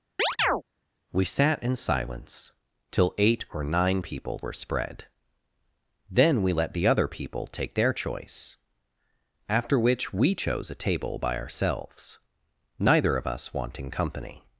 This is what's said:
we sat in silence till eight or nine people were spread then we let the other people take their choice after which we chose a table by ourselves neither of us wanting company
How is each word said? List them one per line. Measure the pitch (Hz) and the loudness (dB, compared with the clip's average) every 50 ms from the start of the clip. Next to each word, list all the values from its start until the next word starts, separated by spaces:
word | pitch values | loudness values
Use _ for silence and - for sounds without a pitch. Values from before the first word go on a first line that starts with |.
| _ _ _ - 453 - - 988 - - - 175 - _ _ _ _ _ _ _ _ _ | _ _ _ -2 -2 0 0 0 2 2 2 0 -2 _ _ _ _ _ _ _ _ _
we | - 95 95 | 2 2 2
sat | - - - 139 151 156 - - | 4 4 4 4 2 2 0 -2
in | 123 127 | -2 -2
silence | 123 - - - 64 58 60 60 58 - - - - - - _ _ _ _ _ _ _ _ | 0 0 0 0 0 0 -4 -6 -8 -8 -8 -6 -6 -6 -8 _ _ _ _ _ _ _ _
till | - - 90 90 - | 2 4 4 4 4
eight | - 101 110 117 - - _ | 2 2 2 2 0 -6 _
or | - 80 73 | -6 -4 -2
nine | 73 82 87 92 92 95 95 | 0 2 2 2 2 2 0
people | 87 - 76 65 _ 64 53 55 | -2 -4 -8 -8 _ -6 -6 -4
were | - 57 | -6 -6
spread | - - - - - 64 - - - - - _ _ _ _ _ _ _ _ _ _ _ _ _ _ _ _ _ _ _ _ - | -4 -4 -4 -2 -2 -2 -2 -4 -8 -14 -16 _ _ _ _ _ _ _ _ _ _ _ _ _ _ _ _ _ _ _ _ 0
then | 95 113 139 165 147 113 | 4 4 6 6 4 4
we | 95 95 | 2 2
let | 87 78 82 - - | 2 2 0 0 0
the | 87 85 | 2 2
other | 110 131 113 78 69 | 4 4 4 0 0
people | - - 71 - - 58 53 | -2 -8 -10 -6 -6 -8 -6
take | - - - 69 - _ | -6 -4 -6 -6 -4 _
their | 107 113 127 123 | 0 0 0 0
choice | - - - 58 50 - - - - - - - _ _ _ _ _ _ _ _ _ _ _ _ _ _ _ _ _ _ - | -2 -4 -4 -4 -6 -4 -2 0 0 0 -2 -4 _ _ _ _ _ _ _ _ _ _ _ _ _ _ _ _ _ _ -2
after | 104 117 117 - 143 123 | -2 -2 2 2 2 4
which | 113 120 127 120 - - | 4 2 2 2 -2 -4
we | - 95 120 175 196 | 0 2 2 2 2
chose | - - - 62 55 50 - | 0 -2 -2 -2 -2 -2 -6
a | - - | -6 -4
table | - 101 90 - 62 55 52 55 | -2 0 0 0 -2 -4 -4 -2
by | 58 62 62 57 | -2 -2 -2 -4
ourselves | 57 - - - 95 90 67 50 - - - - - - - - _ _ _ _ _ _ _ _ _ _ _ - | -4 -4 -2 0 0 0 0 -2 -6 -12 -8 -6 -6 -6 -6 -10 _ _ _ _ _ _ _ _ _ _ _ 0
neither | 98 98 151 160 104 87 69 | 2 4 4 4 4 2 2
of | 64 - | 2 0
us | 64 60 62 - - - | -2 -4 -2 -4 -4 -2
wanting | 69 60 58 - - 67 67 | -4 -4 -4 -6 -8 -8 -6
company | - - 87 76 - 71 58 50 - - _ _ _ | -4 -2 -2 -2 -4 -6 -10 -10 -14 -18 _ _ _